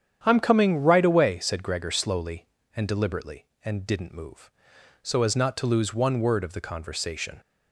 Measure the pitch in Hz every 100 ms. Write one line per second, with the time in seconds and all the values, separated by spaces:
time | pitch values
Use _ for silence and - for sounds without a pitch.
0 | _ _ 220 233 - 220 202 160 143 180
1 | 175 170 131 87 - 90 92 87 85 -
2 | 110 92 82 85 _ _ _ - 101 104
3 | 104 87 73 73 _ _ 110 104 98 95
4 | 87 82 80 - - _ _ _ _ _
5 | - 131 113 127 131 - 123 117 104 107
6 | 131 127 117 110 90 - - 82 80 80
7 | 87 78 - - _ _ _